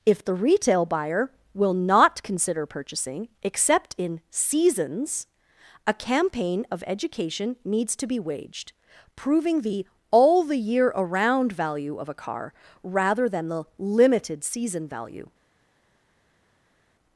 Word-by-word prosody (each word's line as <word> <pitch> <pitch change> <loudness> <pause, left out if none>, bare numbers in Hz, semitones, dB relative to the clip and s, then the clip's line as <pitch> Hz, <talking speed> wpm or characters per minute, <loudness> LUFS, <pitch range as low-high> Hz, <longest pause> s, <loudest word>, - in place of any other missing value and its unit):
If 215 -2 +3
the 190 - -1
retail 205 - +3
buyer 170 - -2 0.2
will 200 -1 +1
not 190 - +5
consider 175 -6 -1
purchasing 145 - -7
except 310 - +2
in 170 -2 -5
"seasons," 295 - +1 0.6
a 215 - +3
campaign 240 - -1
of 180 - -7
education 205 - -4
needs 215 +4 -1
to 270 - -5
be 250 -1 -3
waged, - - -9 0.4
proving 320 +2 +1
the 195 -3 -4 0.2
all 300 +11 +7
the 295 -3 -1
year 245 +3 +2
around 210 +7 +1
value 150 -4 -5
of 145 - -10
a 150 - -8
car - - -9 0.3
rather 195 +6 +1
than 165 -6 -5
the 165 -1 -5
limited 205 - +3
season 215 -10 -4
value. 115 -6 -12
200 Hz, 120 wpm, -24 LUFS, 170-250 Hz, 0.6 s, all